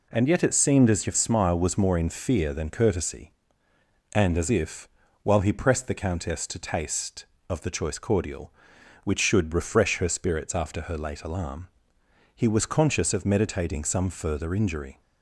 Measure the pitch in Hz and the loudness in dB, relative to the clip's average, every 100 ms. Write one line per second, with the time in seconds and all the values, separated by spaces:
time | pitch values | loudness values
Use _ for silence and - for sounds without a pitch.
0 | _ 117 131 175 151 - - 139 120 104 | _ 0 2 4 2 2 4 6 6 4
1 | - - - 113 90 87 90 - 95 87 | 0 -2 0 2 4 4 2 2 2 2
2 | 82 - - 120 76 71 78 - 113 87 | 0 -2 0 0 0 -2 -6 2 2 2
3 | - 58 52 _ _ _ _ _ _ _ | -4 -8 -18 _ _ _ _ _ _ _
4 | _ 107 95 85 82 107 78 - - _ | _ 2 4 2 2 0 0 -8 -20 _
5 | _ _ - 104 98 101 135 123 - 98 | _ _ 2 4 4 2 2 2 -2 -4
6 | 98 85 - 80 - - - 92 76 - | -2 -2 -4 -6 -8 -10 -6 -6 -4 -6
7 | - - - _ - 87 90 - 80 - | -8 -14 -20 _ -8 -6 -6 -4 -6 -6
8 | - 98 73 69 - _ _ - - - | -2 0 0 -10 -16 _ _ -20 -20 -10
9 | - 98 - 104 78 85 - 113 98 - | -4 0 2 2 2 -2 2 2 2 0
10 | 87 - 95 80 - 90 78 - 76 80 | -2 -2 -2 -4 -4 -6 -4 -8 -8 -6
11 | 76 76 80 87 76 71 90 _ _ _ | -6 -8 -8 -6 -6 -10 -14 _ _ _
12 | _ _ _ _ 117 107 - - 156 - | _ _ _ _ 0 2 0 2 2 2
13 | 87 101 101 101 107 - 85 76 73 92 | 0 0 2 2 2 -2 -4 -4 -2 -2
14 | 92 - 80 76 82 95 107 78 67 - | -2 -2 -4 -4 -2 0 0 -2 -8 -16
15 | _ _ | _ _